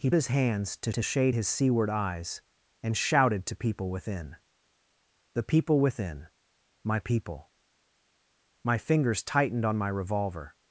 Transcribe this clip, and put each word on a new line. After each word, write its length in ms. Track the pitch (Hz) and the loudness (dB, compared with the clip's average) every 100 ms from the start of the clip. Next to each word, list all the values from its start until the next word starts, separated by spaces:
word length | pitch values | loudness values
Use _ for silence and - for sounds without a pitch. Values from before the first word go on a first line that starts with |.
He 80 | 131 | 4
his 140 | 165 127 | 2 2
hands 500 | 135 127 104 101 - | 2 2 0 -4 -4
to 120 | - | -4
to 120 | 113 | -2
shade 360 | - 139 131 | -2 2 2
his 160 | 120 101 | 2 -2
seaward 400 | - 135 117 107 | 0 2 4 2
eyes, 500 | 107 98 87 85 - _ _ _ _ | 0 -2 -4 -10 -12 _ _ _ _
and 140 | 117 110 | -4 -2
shouted 500 | - 147 131 104 - | 2 4 4 2 -4
to 100 | - | -4
people 340 | 117 104 95 | -4 -2 -4
within. 480 | 92 113 95 76 76 _ _ _ _ _ _ _ _ _ | -4 -6 -8 -10 -16 _ _ _ _ _ _ _ _ _
The 100 | 120 | -6
people 380 | - 156 160 151 | 2 0 4 4
within, 460 | 139 - 92 71 78 _ _ _ _ _ | 2 0 -6 -6 -14 _ _ _ _ _
my 180 | 110 110 | -4 -4
people! 500 | - 117 - 71 - _ _ _ _ _ _ _ _ _ _ _ | 0 -2 -2 -12 -14 _ _ _ _ _ _ _ _ _ _ _
My 140 | 120 117 | 0 0
fingers 440 | - 156 127 107 | 2 2 4 0
tightened 440 | - 143 135 117 110 | 0 0 2 0 0
on 100 | 110 | 0
my 140 | 101 | 0
revolver. 680 | 98 92 104 101 87 73 _ _ | -2 -2 -2 -2 -6 -14 _ _